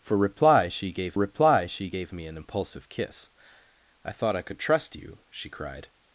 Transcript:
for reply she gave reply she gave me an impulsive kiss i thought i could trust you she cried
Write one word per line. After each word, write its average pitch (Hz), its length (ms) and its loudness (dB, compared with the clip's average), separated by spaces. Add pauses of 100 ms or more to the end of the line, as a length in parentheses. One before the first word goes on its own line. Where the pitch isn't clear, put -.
for 107 160 0
reply 101 500 6
she 90 240 -6
gave 92 260 -4
reply 101 500 4
she 90 240 -6
gave 90 260 -6
me 85 140 -8
an 80 100 -10
impulsive - 520 -6
kiss - 400 -8 (760)
i 90 80 -8
thought 107 220 0
i 90 80 -2
could - 160 -12
trust - 380 0
you - 220 -16 (120)
she - 200 -14
cried 69 380 -12 (260)